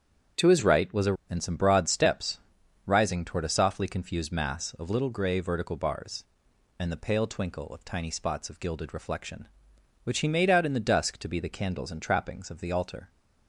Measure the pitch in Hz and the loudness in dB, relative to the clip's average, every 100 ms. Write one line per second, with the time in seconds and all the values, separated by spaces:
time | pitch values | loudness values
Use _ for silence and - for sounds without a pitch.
0 | _ _ _ - 170 180 104 78 92 104 | _ _ _ 2 6 6 6 6 4 2
1 | 98 95 _ 87 - 82 98 98 80 - | 2 0 _ -6 -4 2 6 6 4 2
2 | 117 - - - _ _ _ _ - 98 | 2 2 -8 -10 _ _ _ _ 2 4
3 | 104 90 82 87 80 - 98 - 95 - | 4 0 -2 -4 -2 2 2 2 -4 -4
4 | 87 85 78 85 71 67 - - 82 113 | -2 -4 -2 -2 -2 -4 -10 -10 -4 -2
5 | 135 110 95 92 90 85 87 80 78 - | -2 -2 0 0 0 -4 -4 -4 -4 -4
6 | - - _ _ _ _ _ _ 87 80 | -10 -14 _ _ _ _ _ _ -4 -4
7 | - 107 110 - 92 - 73 - - 92 | 0 0 0 -4 -6 -6 -12 -12 -8 -6
8 | 82 - 85 76 - 82 87 78 78 78 | -6 -4 -4 -4 -8 -8 -6 -6 -8 -10
9 | - 80 - 82 - _ _ _ _ _ | -6 -8 -8 -14 -16 _ _ _ _ _
10 | - 120 151 160 185 175 156 135 107 92 | -6 -2 0 2 6 6 4 0 4 2
11 | - - 87 85 80 - 98 85 69 80 | 2 -6 -6 -4 -4 -4 -4 -4 -6 -10
12 | - 92 - - 92 82 85 87 87 - | 0 0 0 -12 -12 -8 -2 -2 -2 -8
13 | - _ _ _ | -16 _ _ _